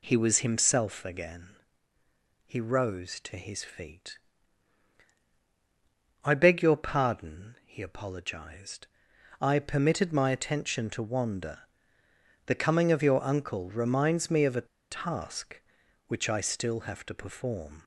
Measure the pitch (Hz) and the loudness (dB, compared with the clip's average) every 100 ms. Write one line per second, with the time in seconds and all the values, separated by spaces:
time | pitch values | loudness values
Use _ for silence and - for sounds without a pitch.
0 | - 120 113 107 120 110 - 131 107 - | 2 4 4 4 2 2 4 2 0 -6
1 | 92 90 85 87 87 - _ _ _ _ | -10 -10 -10 -12 -18 -20 _ _ _ _
2 | _ _ _ _ _ 127 113 131 123 92 | _ _ _ _ _ -6 0 2 2 -2
3 | 90 - - 92 101 101 - - 80 82 | -8 -12 -12 -12 -10 -10 -10 -12 -14 -14
4 | - - _ _ _ _ _ _ _ _ | -18 -20 _ _ _ _ _ _ _ _
5 | _ _ _ _ _ _ _ _ _ _ | _ _ _ _ _ _ _ _ _ _
6 | _ _ 143 147 175 175 160 151 - 147 | _ _ 0 8 8 8 4 4 2 2
7 | 127 107 82 80 107 123 _ - 95 - | 2 0 -8 -14 -16 -20 _ -12 -10 -8
8 | 101 92 - 85 76 78 95 - - _ | -8 -8 -10 -10 -14 -16 -16 -16 -20 _
9 | _ _ - - 139 143 143 147 143 165 | _ _ -20 -2 2 2 2 2 4 4
10 | 180 151 135 131 - 147 - - 110 - | 2 2 2 0 -2 -4 -2 -4 -4 -6
11 | 107 127 117 95 82 73 - _ _ _ | -4 -2 -2 -4 -8 -12 -20 _ _ _
12 | _ _ _ _ - 127 - 160 170 156 | _ _ _ _ -4 -2 2 4 4 4
13 | 143 131 135 143 139 104 90 107 117 131 | 4 4 2 -2 -2 -8 -6 -2 0 2
14 | 151 165 - 160 143 123 - _ _ - | 2 0 2 4 4 2 -6 _ _ -8
15 | 175 135 78 - - - _ _ _ _ | -4 -4 -6 -10 -12 -20 _ _ _ _
16 | _ 113 - 107 - - 120 113 - 95 | _ -4 0 0 -2 -2 -2 -2 -6 -10
17 | - - 95 - 127 104 76 78 | -10 -10 -10 -6 -4 -4 -8 -14